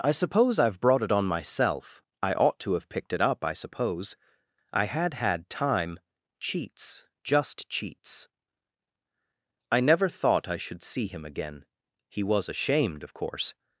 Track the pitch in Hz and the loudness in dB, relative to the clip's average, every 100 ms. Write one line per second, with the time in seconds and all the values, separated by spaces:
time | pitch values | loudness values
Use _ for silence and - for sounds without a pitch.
0 | 143 147 - 208 254 202 120 92 123 131 | 2 2 2 4 4 4 2 4 4 4
1 | 104 101 95 85 80 - 113 71 - - | 4 2 2 0 -2 0 0 0 -8 -20
2 | _ _ 95 - 139 - 101 90 _ 98 | _ _ -2 2 2 2 -2 -2 _ -8
3 | _ 87 110 131 78 78 - - 120 87 | _ 0 0 0 -4 -4 -8 -4 -2 -2
4 | 101 - _ _ _ _ _ - 101 156 | -6 -10 _ _ _ _ _ -2 -2 -2
5 | 175 123 113 87 - - 143 107 85 85 | -4 0 0 0 -4 -4 0 0 -2 -8
6 | _ _ _ _ - 180 117 - - - | _ _ _ _ -6 -6 -8 -8 -8 -8
7 | _ _ - 147 147 - - - 104 - | _ _ 0 0 0 -10 -8 -6 -6 -10
8 | - - - _ _ _ _ _ _ _ | -8 -6 -8 _ _ _ _ _ _ _
9 | _ _ _ _ _ _ _ 123 127 170 | _ _ _ _ _ _ _ 2 4 4
10 | 190 - 131 90 - 87 - 87 - 131 | 2 0 2 2 0 -6 -6 -10 -6 -4
11 | 104 87 76 76 78 73 _ _ _ _ | -4 -8 -8 -8 -8 -10 _ _ _ _
12 | _ - 98 104 90 - - 147 113 76 | _ -4 2 2 0 -4 0 2 0 -4
13 | 73 - - 71 - - _ _ | -12 -6 -6 -4 -6 -6 _ _